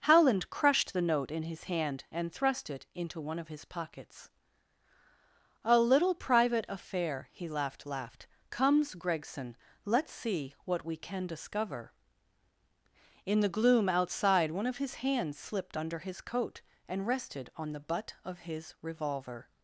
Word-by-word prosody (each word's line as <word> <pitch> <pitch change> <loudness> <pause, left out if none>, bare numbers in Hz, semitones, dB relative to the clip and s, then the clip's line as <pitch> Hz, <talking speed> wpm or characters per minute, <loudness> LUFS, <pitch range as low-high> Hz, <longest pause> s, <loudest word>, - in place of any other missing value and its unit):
Howland 295 - +8
crushed 285 -6 +4
the 180 - +1
note 155 -5 +1
in 160 +1 -3
his 165 0 -7
hand 155 -6 -2
and 170 0 -3
thrust 270 - 0
it 135 -2 -7
into 170 -2 -5
one 155 +2 -4
of 160 -2 -7
his 150 -1 -10
pockets. 170 -3 -10 1.4
"A 235 +1 +8
little 275 +10 +6
private 240 -5 +4
affair," 175 -7 -3
he 170 -3 -7
laughed 145 -2 -3
laughed. 130 -4 -7 0.2
"Comes 285 -2 +4
Gregson, 150 -8 -4 0.3
let's 240 +9 +2
see 155 - -3
what 175 -2 -2
we 165 -1 -3
can 185 +3 -5
discover." 170 - -5 1.3
In 210 +2 +3
the 205 - +3
gloom 220 -1 +5
outside 180 -1 +3
one 200 +7 -2
of 250 -1 -1
his 275 -1 -3
hands 245 - -1
slipped 195 -2 -5
under 160 +1 -3
his 185 +2 -8
coat 245 0 -3 0.3
and 195 +2 -3
rested 235 - -3
on 155 -1 -5
the 145 0 -9
butt 170 +7 -3
of 180 -1 -8
his 160 -2 -8
revolver. 140 -6 -5
175 Hz, 155 wpm, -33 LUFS, 155-230 Hz, 1.4 s, Howland